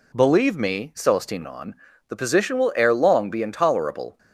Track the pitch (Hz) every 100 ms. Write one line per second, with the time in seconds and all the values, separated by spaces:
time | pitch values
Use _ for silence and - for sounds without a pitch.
0 | _ 117 131 170 269 175 101 95 131 -
1 | 139 98 - 95 73 64 85 - - _
2 | _ 110 127 170 214 254 254 - 117 117
3 | 170 147 101 110 107 - 165 110 76 71
4 | 62 _ _